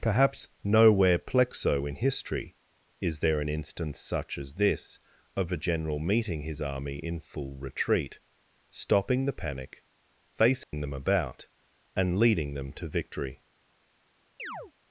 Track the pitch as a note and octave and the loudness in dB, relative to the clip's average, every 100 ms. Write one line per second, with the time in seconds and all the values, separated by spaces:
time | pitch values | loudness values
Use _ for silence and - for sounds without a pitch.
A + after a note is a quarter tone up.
0 | A2+ G2+ C3+ - - _ G2+ A2 A2+ G2+ | 2 4 2 2 -14 _ 2 8 8 8
1 | F#2 F2 - B2+ B2+ - E2 C#2+ C#2+ C#2 | 6 4 2 2 2 0 0 0 -2 -2
2 | B2+ - - C#2 A#1+ _ _ _ _ _ | -2 -2 -4 -6 -6 _ _ _ _ _
3 | F2+ D#2 E2 D#2 D2 D#2 D#2 - D#2+ C#2+ | -4 0 0 2 0 -2 -4 -6 -6 -4
4 | - D#2+ D2 - C#2 D#2+ G#2 D2+ - - | -4 -4 -4 -8 -10 0 0 0 -6 -14
5 | _ _ _ - E2+ E2+ E2+ E2 D#2+ D2+ | _ _ _ -6 -2 -2 0 0 0 -2
6 | D#2+ A2+ G#2 D#2+ D2 C#2+ C#2+ C2+ C#2+ C#2+ | 0 0 0 -4 -4 -4 -4 -4 -6 -6
7 | D#2+ E2 - D#2 C#2 C2+ C2+ - - G#2 | -4 -6 -6 -8 -8 -8 -10 -6 0 0
8 | C#2 - _ _ _ _ _ - - G2+ | -2 -12 _ _ _ _ _ -12 2 2
9 | - B2+ C3+ - D#2+ C2+ C2 - _ _ | 2 -2 -2 -4 -6 -6 -10 -16 _ _
10 | _ _ _ - A#2 C3 - D2+ C#2+ C#2 | _ _ _ 2 2 2 -4 -4 -4 -2
11 | C#2 F#2+ C2+ - - _ _ _ _ - | 0 0 0 -8 -20 _ _ _ _ -2
12 | F#2 F#2 A#2 F#2+ D2 C#2+ C#2 - D#2+ E2+ | 0 4 4 2 -2 -4 -6 -8 -4 -4
13 | - - C2+ C2 _ _ _ _ _ _ | -4 -6 -6 -8 _ _ _ _ _ _
14 | _ _ _ _ C6+ G5+ G#4+ _ _ | _ _ _ _ -14 -14 -16 _ _